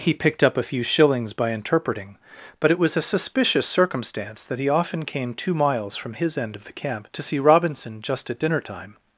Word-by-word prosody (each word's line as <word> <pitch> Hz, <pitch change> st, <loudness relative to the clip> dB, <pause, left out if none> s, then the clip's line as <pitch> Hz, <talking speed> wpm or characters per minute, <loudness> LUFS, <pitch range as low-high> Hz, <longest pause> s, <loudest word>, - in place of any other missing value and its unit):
He 165 Hz, -3 st, +1 dB
picked 155 Hz, -2 st, 0 dB
up 135 Hz, -1 st, +4 dB
a 125 Hz, -, +1 dB
few 130 Hz, -1 st, -5 dB
shillings 125 Hz, -3 st, +3 dB
by 115 Hz, +1 st, -2 dB
interpreting, 110 Hz, -4 st, -3 dB, 0.4 s
but 155 Hz, -, +4 dB
it 170 Hz, -, +1 dB
was 165 Hz, -1 st, +2 dB
a 160 Hz, -, +2 dB
suspicious 220 Hz, +7 st, +3 dB
circumstance 115 Hz, -, 0 dB
that 130 Hz, -, -6 dB
he 135 Hz, +2 st, -3 dB
often 160 Hz, +2 st, 0 dB
came 125 Hz, -4 st, -6 dB
two 185 Hz, -, -2 dB
miles 140 Hz, -, -1 dB
from 115 Hz, -, -8 dB
his 165 Hz, 0 st, -2 dB
end 110 Hz, -5 st, -6 dB
of 105 Hz, -, -15 dB
the -, -, -16 dB
camp 105 Hz, -4 st, -7 dB
to -, -, -1 dB
see 150 Hz, +1 st, +2 dB
Robinson 150 Hz, -7 st, +3 dB
just 130 Hz, +4 st, -3 dB
at 120 Hz, -, -10 dB
dinner 155 Hz, -1 st, 0 dB
time. 100 Hz, 0 st, -12 dB
135 Hz, 215 wpm, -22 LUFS, 110-160 Hz, 0.4 s, up